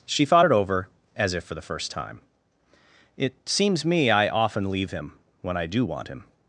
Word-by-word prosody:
She 145 +4 +2
thought 170 +4 +7
it 180 - +5
over 95 -2 +1 0.3
as 95 -3 0
if 85 - -5
for - - -10
the - - -11
first - - -7
time. - - -10 0.9
"It 130 -1 -3
seems 195 -6 +2
me 165 -7 +3
I 105 -1 +5
often 110 -3 -1
leave 95 0 -3
him 75 -7 -9 0.3
when 90 -1 -5
I 85 - -3
do 120 +10 -1
want 125 - -5
him." - - -15
105 Hz, 205 wpm, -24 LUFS, 95-145 Hz, 0.9 s, thought